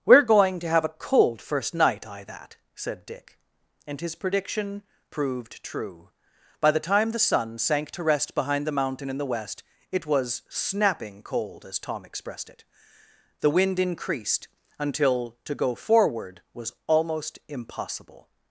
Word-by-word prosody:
"We're 285 - +11
going 200 -6 +5
to 170 - -4
have 165 0 +4
a 160 0 -3
cold 120 - +3
first - - -2
night, - - +3
I - - -11
that," - - -14 0.2
said - - -7
Dick, - - -14 0.5
and 145 0 -8
his 170 -1 -4
prediction 200 +2 -2 0.3
proved 130 -5 -4
true. 90 -6 -8 0.5
By 155 - +6
the 155 - +1
time 205 +7 +2
the 230 - -4
sun 115 - +2
sank 150 +3 +1
to 175 - -7
rest 155 -3 +2
behind 145 +1 0
the 155 - -1
mountain 135 -1 -2
in 135 - -5
the 145 - -2
west 115 -4 -4 0.3
it 185 -4 -2
was 130 -5 +1
"snapping 185 - 0
cold," - - -5
as - - -2
Tom - - -7
expressed - - -8
it. - - -22 0.8
The 150 - +5
wind 185 +3 +3
increased 175 - -1 0.3
until 130 -5 0
to 145 - -3
go 125 -3 -1
forward 115 - +2
was 115 0 -7
almost 155 0 +1
impossible. 125 -6 -8
150 Hz, 160 wpm, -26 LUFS, 125-185 Hz, 0.8 s, We're